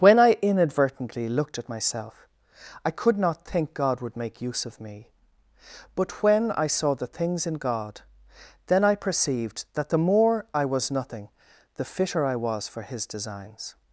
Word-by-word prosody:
When 205 +4 +11
I 240 -1 +9
inadvertently 135 - +1
looked 150 +2 -2
at 120 - -9
myself, 110 0 -4 0.6
I 160 - 0
could 235 +4 +2
not 170 -3 0
think 165 -5 -2
God 135 -3 0
would 120 -2 -8
make 115 -1 -8
use 125 0 -3
of 115 -2 -13
me; 105 +1 -15 0.9
but 185 +3 -3
when 210 +1 +5
I 155 0 0
saw 150 -1 +2
the 125 -1 -7
things 170 0 -2
in 160 - -3
God, 115 -7 -4 0.7
then 190 +2 +5
I 205 0 +6
perceived 145 - -1
that 150 0 -3
the 160 - +2
more 215 +5 +4
I 145 -1 +2
was 130 -1 0
nothing, 120 -6 -6 0.4
the - - -4
fitter 180 -5 -1
I 130 -2 0
was 110 -3 -3
for 115 - -10
His 115 -1 -6
designs. 105 0 -9
140 Hz, 170 wpm, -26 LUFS, 115-180 Hz, 0.9 s, When